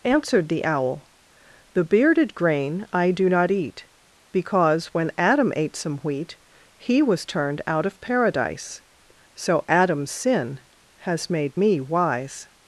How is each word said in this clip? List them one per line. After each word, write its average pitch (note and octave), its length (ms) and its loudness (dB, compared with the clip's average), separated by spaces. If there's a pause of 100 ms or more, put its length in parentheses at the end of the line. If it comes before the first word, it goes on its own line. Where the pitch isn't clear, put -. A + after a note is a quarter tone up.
Answered A#3 460 2
the D#3+ 160 -2
Owl C#3 420 -2 (640)
"The F#3 100 2
bearded C4+ 500 2
grain D#3+ 600 -2
I F3+ 180 2
do F#3 200 2
not F3+ 200 2
eat, F#3+ 360 -4 (440)
Because, E3+ 640 0
when E3 240 -2
Adam A3 400 2
ate D#3 180 -4
some D3 240 -6
wheat, D3 380 -6 (400)
He B3+ 240 0
was A3+ 240 2
turned D3 420 -4
out D#3+ 200 0
of - 120 -6
Paradise: G#3 840 -2 (520)
So - 320 -2
Adam's E3 440 2
sin C#3 500 -4 (360)
has E3+ 340 -6
made D3+ 280 -2
me F#3+ 240 2
wise. C3+ 680 -2 (200)